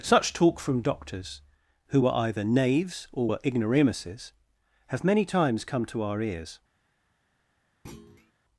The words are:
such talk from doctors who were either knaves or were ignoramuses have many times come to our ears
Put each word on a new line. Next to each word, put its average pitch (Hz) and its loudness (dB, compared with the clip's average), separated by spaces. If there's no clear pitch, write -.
such - 4
talk 170 4
from 127 -2
doctors - -8
who 139 4
were 127 4
either 113 -2
knaves 131 0
or 120 0
were 107 0
ignoramuses 120 0
have 131 -6
many 208 4
times 143 0
come 123 -4
to 113 -6
our 104 -4
ears 87 -6